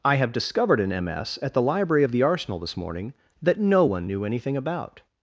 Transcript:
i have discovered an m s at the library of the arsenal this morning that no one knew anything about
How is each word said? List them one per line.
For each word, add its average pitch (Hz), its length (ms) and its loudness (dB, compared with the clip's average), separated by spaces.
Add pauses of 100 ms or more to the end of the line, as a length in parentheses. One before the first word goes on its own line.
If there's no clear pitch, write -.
i 143 120 4
have 131 160 2
discovered 156 480 2
an 98 120 0
m 92 160 -2
s 82 360 -6
at 139 100 -4
the 131 80 2
library 156 420 2
of 127 120 2
the 123 100 2
arsenal 135 380 0
this 85 160 -8
morning 87 380 -6 (280)
that 175 160 2
no 196 260 4
one 92 280 0
knew 98 180 -2
anything 123 320 -4
about 156 460 -8 (180)